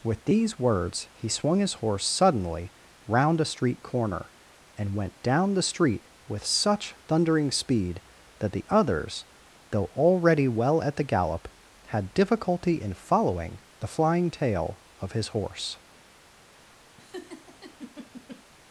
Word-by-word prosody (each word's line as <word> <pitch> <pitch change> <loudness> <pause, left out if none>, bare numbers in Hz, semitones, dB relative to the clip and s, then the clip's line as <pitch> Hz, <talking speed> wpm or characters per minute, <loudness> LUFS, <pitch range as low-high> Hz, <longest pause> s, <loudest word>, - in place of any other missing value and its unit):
With 115 -1 -4
these 220 0 +2
words 110 -9 0
he 115 - -8
swung 150 - +2
his 195 -2 +1
horse 105 -3 -2
suddenly 90 - +2 0.3
round 145 +9 +3
a 155 - +3
street 125 -2 -2
corner, 115 -6 -4 0.5
and 100 -1 -5
went 100 -3 -6
down 180 +11 +2
the 180 - +2
street 155 - +1 0.2
with 105 -1 -8
such 205 0 +2
thundering 160 -3 +3
speed, 100 -9 0 0.4
that - - -4
the - - -4
others, - - +1 0.5
though - - -1
already 165 -2 +5
well 130 +7 +2
at 145 - -2
the 150 - -1
gallop, 90 - -1 0.4
had 100 -2 -4
difficulty 180 -5 +1
in 100 -3 -7
following 85 -1 0 0.2
the - - -6
flying 165 +1 +2
tail - - -2 0.2
of - - -8
his - - -3
horse. - - -5
135 Hz, 130 wpm, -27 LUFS, 105-170 Hz, 0.5 s, already